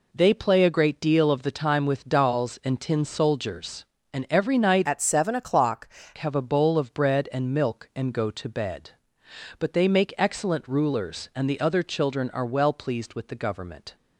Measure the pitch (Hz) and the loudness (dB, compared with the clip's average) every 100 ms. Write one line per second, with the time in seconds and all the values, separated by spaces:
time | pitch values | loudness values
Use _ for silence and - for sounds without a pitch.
0 | _ - 180 220 - 185 180 165 151 - | _ 4 4 4 2 4 4 4 0 2
1 | 156 160 151 135 139 - 156 147 143 139 | 2 4 4 2 -2 -4 0 0 0 -2
2 | 127 143 135 123 123 - 135 127 - 151 | 0 2 4 2 -4 -6 -4 -4 -2 -2
3 | 147 - 151 143 110 82 - - - _ | -2 0 0 0 -4 -10 -12 -16 -20 _
4 | _ 135 127 170 202 262 208 185 160 143 | _ -10 0 0 2 2 4 2 2 -2
5 | - 151 170 247 - 160 120 110 - - | 0 0 0 -4 0 2 2 0 -12 -20
6 | - - 156 139 123 143 156 160 127 - | -20 -8 -4 -4 -2 2 2 2 -2 -2
7 | 139 139 143 131 127 139 131 - - - | 0 0 -2 -4 -2 0 -2 -4 -14 -6
8 | 131 120 110 - 120 113 101 76 - _ | -4 -2 -4 -4 -8 -6 -6 -8 -14 _
9 | _ _ _ - - - 160 175 185 190 | _ _ _ -20 -18 -8 -4 0 2 2
10 | 202 - 202 - 196 160 - 139 151 127 | 0 -2 -2 -2 -4 -4 -2 0 0 -2
11 | 87 - - 131 135 139 156 180 170 - | -4 -10 -12 -4 -4 0 0 0 -4 -2
12 | 139 135 127 123 123 135 147 147 - 120 | -2 -2 -4 -4 -4 0 0 0 -6 -6
13 | 110 117 - 120 110 98 90 78 - _ | -6 -10 -10 -6 -6 -6 -10 -14 -20 _
14 | _ | _